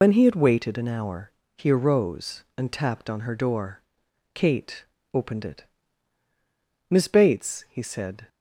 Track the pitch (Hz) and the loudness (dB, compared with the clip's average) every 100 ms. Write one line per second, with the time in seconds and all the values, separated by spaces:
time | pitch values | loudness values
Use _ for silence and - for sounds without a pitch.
0 | 202 208 247 196 143 117 117 107 120 117 | 6 6 4 6 4 4 0 -6 -6 -4
1 | 104 87 104 _ _ _ 147 131 139 139 | -6 -8 -12 _ _ _ 0 2 2 0
2 | 92 80 - - _ - 127 - 139 113 | -2 -6 -12 -16 _ -8 -8 -4 -4 -4
3 | - 110 117 113 127 113 95 101 _ _ | -8 -8 -8 -4 -2 -2 -6 -12 _ _
4 | _ _ _ - 175 131 - - _ _ | _ _ _ 0 0 0 -6 -20 _ _
5 | _ 131 - 110 107 69 _ _ _ _ | _ -4 -4 -8 -8 -14 _ _ _ _
6 | _ _ _ _ _ _ _ _ _ 185 | _ _ _ _ _ _ _ _ _ 0
7 | - 208 202 104 - - - - 113 - | 4 4 4 2 -6 -12 -12 -12 -10 -8
8 | 95 98 110 _ | -10 -10 -20 _